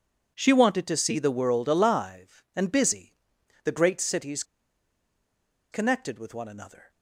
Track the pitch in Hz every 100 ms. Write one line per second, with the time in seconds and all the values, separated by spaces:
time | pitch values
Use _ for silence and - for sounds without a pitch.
0 | _ _ _ - - 262 233 185 175 160
1 | - 156 143 123 127 120 120 160 220 180
2 | 95 92 92 _ _ - 190 269 254 98
3 | - _ _ _ _ _ - 151 175 190
4 | - 175 139 143 - _ _ _ _ _
5 | _ _ _ _ _ _ _ - 220 254
6 | - 110 110 117 113 104 98 - - _